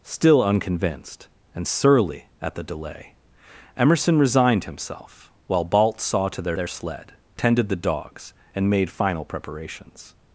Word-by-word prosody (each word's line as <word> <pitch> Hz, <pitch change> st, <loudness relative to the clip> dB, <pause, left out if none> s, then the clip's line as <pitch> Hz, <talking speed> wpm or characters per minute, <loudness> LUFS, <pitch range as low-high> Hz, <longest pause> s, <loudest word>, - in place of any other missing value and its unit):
Still 155 Hz, -5 st, +5 dB
unconvinced, 100 Hz, -4 st, -3 dB, 0.2 s
and 85 Hz, 0 st, -6 dB
surly 125 Hz, -, +3 dB
at -, -, -6 dB
the -, -, -7 dB
delay, 75 Hz, 0 st, -12 dB, 0.6 s
Emerson 165 Hz, +1 st, +4 dB
resigned 125 Hz, -, +4 dB
himself, -, -, -12 dB
while 90 Hz, -2 st, 0 dB
Balt 105 Hz, +5 st, +2 dB
saw 95 Hz, 0 st, 0 dB
to 95 Hz, -, -8 dB
their 85 Hz, -2 st, -4 dB
their 90 Hz, +1 st, -4 dB
sled, -, -, -10 dB, 0.2 s
tended 120 Hz, -3 st, +2 dB
the 95 Hz, -, -1 dB
dogs, -, -, -6 dB, 0.2 s
and 95 Hz, 0 st, 0 dB
made 95 Hz, -4 st, +1 dB
final 90 Hz, -6 st, -2 dB
preparations. 75 Hz, +1 st, -12 dB
100 Hz, 140 wpm, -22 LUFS, 85-125 Hz, 0.6 s, Still